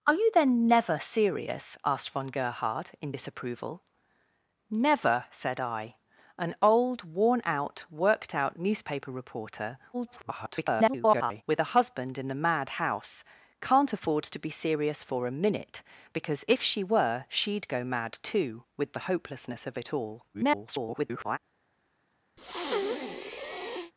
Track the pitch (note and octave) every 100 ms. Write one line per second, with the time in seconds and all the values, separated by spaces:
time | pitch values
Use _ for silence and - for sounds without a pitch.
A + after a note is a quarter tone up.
0 | - D#4+ A4+ F#4+ C#4 A#3+ A#3 A#3 A3+ D3+
1 | - A3 G3+ C3 - - - - - C3+
2 | - C#3 C3+ C3+ B2 A#2+ A#2 A#2+ - -
3 | D3 B2+ - - B2 A#2+ A#2 E3 _ _
4 | _ _ _ _ _ _ _ G#3+ C#4 D4
5 | B2+ A#2+ - - C3+ C3 B2 A2+ A2+ _
6 | _ _ _ - E3+ - G#3+ A3+ B3 B3
7 | E3+ E3 A3+ B3 E3+ D3 C#3+ - - D3+
8 | F#3+ A3 - D#3+ C3+ - F#3 G#3+ - C#3+
9 | - B2+ - B2 A2 - G#2+ C3 - B3
10 | A#3+ - - - A2 - D#3 A2+ A3 F#3+
11 | A3 G#3+ A#2+ G#2 - D#3 D#3 A#3+ A#3 -
12 | B2+ C3 C3+ C3+ E3 D#3 C3+ - D#3 G#2
13 | - - - - _ _ - C4 C#4+ G3+
14 | - D3+ - - D#3 - D#3+ D3+ D3 D3
15 | - B2+ B2 C3+ G3+ D#3 - - - -
16 | - D#3+ - D3 - B3+ - A3 F#3 A3
17 | B2+ A#2+ B2+ - - G3+ - B2+ B2 B2
18 | A2+ - - G#3+ C#3 A2+ _ - C#3+ A#2
19 | - F3+ - C3 - A#2+ C#3+ B2+ A#2+ D3
20 | A2 A2 _ - B3+ B3 - C#3+ A2+ B2
21 | D3 - G#2 B2+ _ _ _ _ _ _
22 | _ _ _ - - F4 D#4+ G#4+ - B3+
23 | B3+ - - - - F#4 A4+ A#4+ E4+